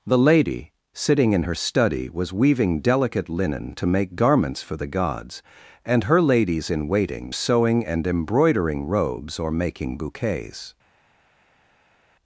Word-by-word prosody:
The 130 - +4
lady, 130 - +3 0.2
sitting 140 -7 +3
in 90 -4 +2
her 85 0 -3
study, 65 -4 0
was 90 +3 -5
weaving 115 - +2
delicate 125 - 0
linen 75 -7 -4
to 90 - -4
make 90 0 0
garments - - +2
for - - -8
the 70 - -6
gods, 60 -3 -5 0.4
and 120 -1 +1
her 165 +4 +5
ladies 110 - +1
in 75 -3 -3
waiting 90 -11 -2
sewing 115 - +2
and 85 -1 -3
embroidering 85 - +1
robes 60 +6 -3
or 80 -1 -3
making 80 -6 -4
bouquets. - - -7
90 Hz, 135 wpm, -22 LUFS, 80-120 Hz, 0.4 s, her